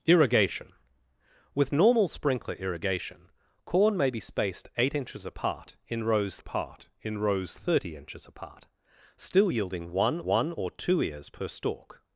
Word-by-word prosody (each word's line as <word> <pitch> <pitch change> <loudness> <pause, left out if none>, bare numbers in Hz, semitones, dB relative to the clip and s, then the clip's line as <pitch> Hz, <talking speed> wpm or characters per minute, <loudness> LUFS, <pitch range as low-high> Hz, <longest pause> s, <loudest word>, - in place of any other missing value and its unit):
Irrigation: 130 - +5 0.8
With 140 -1 +1
normal 210 +7 +6
sprinkler 135 -6 -2
irrigation, 95 -1 -4 0.4
corn 205 +4 +4
may 140 -7 +3
be 120 -3 -5
spaced 95 -2 -3
eight 130 +5 +2
inches 140 -4 -5
apart - - -5
in 115 -1 -3
rows 105 -4 +1
apart - - -7
in 110 -1 -5
rows 95 -4 -1
thirty 100 - 0
inches 70 - -13
apart, - - -15 0.5
still 195 +1 +3
yielding 90 - -3
one 100 - +2
one 165 - +2
or - - -2
two 180 -1 0
ears 75 -1 -4
per - - -7
stalk. - - -6
115 Hz, 145 wpm, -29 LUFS, -, 0.8 s, normal